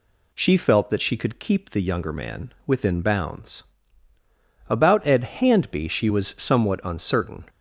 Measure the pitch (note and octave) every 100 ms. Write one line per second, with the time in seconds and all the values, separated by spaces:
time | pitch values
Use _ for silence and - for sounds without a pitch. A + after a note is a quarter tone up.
0 | _ _ _ - - F#3 - G#2+ - G#2
1 | - A2+ A2 - - G2+ - G#2 F#2 F2
2 | D#2+ D2+ A#1 G#1+ B2+ _ - C3 G2+ F2
3 | G2+ G2+ D#2+ - - - _ _ _ _
4 | _ _ _ _ _ _ - A#2 D#3+ G#3
5 | D3 B2+ A#2+ - B3+ A3 - D2+ E2 -
6 | A2 G#2 G2 - - B2+ G#2+ F#2+ F#2+ E2+
7 | - B2 G2 - E2+ _